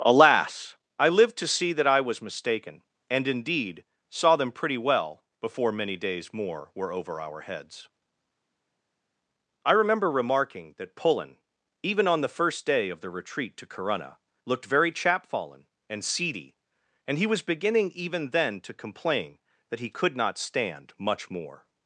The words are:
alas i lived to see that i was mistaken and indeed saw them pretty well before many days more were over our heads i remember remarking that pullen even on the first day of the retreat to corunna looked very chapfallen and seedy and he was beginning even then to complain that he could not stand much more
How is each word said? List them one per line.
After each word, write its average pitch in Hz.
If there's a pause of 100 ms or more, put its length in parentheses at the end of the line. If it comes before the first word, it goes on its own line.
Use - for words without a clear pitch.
alas 127 (200)
i 151
lived 226
to 247
see 175
that 147
i 135
was 120
mistaken 107 (260)
and 131
indeed 123 (260)
saw 165
them 135
pretty 139
well 113 (180)
before 117
many 104
days 90
more 95
were 95
over 85
our 78
heads 78 (1800)
i 147
remember 214
remarking 127
that -
pullen 90 (440)
even 196
on 165
the 135
first -
day 123
of 82
the 95
retreat 90
to -
corunna 92 (260)
looked 123
very 151
chapfallen 92 (220)
and 107
seedy 127 (500)
and 143
he 214
was 214
beginning 196
even 170
then 120
to -
complain 101 (320)
that 117
he 117
could 160
not 110
stand 85
much 101
more 78 (200)